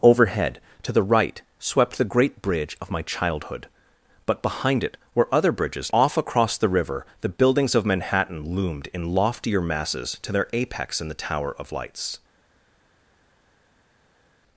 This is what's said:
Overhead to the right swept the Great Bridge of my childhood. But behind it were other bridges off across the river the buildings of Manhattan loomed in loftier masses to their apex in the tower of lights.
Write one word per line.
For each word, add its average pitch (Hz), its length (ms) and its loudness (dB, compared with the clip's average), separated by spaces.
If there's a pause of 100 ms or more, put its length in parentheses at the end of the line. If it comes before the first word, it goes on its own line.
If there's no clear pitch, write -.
Overhead 110 560 6 (240)
to - 80 -4
the 110 120 4
right 104 380 2 (180)
swept - 380 0
the 123 80 2
Great 123 360 0
Bridge 82 400 -2
of - 100 -10
my 85 100 -4
childhood. 78 680 -4 (580)
But - 160 0
behind 127 420 0
it - 140 -6 (160)
were 120 180 2
other 160 200 4
bridges 76 420 -4
off 131 240 2
across 117 420 0
the 110 100 2
river 78 380 -2 (140)
the 110 80 -4
buildings 131 460 2
of 107 120 2
Manhattan 90 680 -2
loomed 87 380 -4
in 87 220 -4
loftier 101 460 0
masses 78 640 -4
to - 100 -8
their 98 200 0
apex - 480 -6
in 80 80 -6
the 78 60 -6
tower 73 440 -4
of - 140 -12
lights. - 460 -8 (2500)